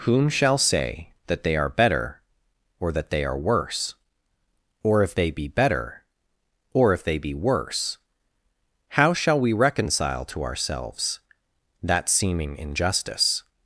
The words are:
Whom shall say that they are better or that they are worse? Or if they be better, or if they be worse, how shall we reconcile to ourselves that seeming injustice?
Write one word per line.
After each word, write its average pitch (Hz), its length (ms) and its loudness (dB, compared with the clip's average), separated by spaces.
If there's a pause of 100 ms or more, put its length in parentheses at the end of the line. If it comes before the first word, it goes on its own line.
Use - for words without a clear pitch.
Whom 131 240 4
shall 139 280 2
say 71 540 -2 (160)
that 85 160 -2
they 80 120 2
are 73 140 0
better 76 540 0 (560)
or 85 120 -2
that 76 200 -4
they 73 120 -2
are 67 140 -4
worse? 87 560 -4 (880)
Or 107 220 4
if 92 100 0
they 87 160 0
be 76 180 -6
better, 71 580 -2 (680)
or 123 180 6
if 87 120 0
they 80 160 -2
be 71 160 -6
worse, 87 640 -4 (1000)
how 151 160 4
shall 156 260 0
we 123 140 2
reconcile 80 720 0
to - 160 -8
ourselves 64 760 -6 (640)
that 87 260 0
seeming 80 480 0
injustice? - 840 -2 (220)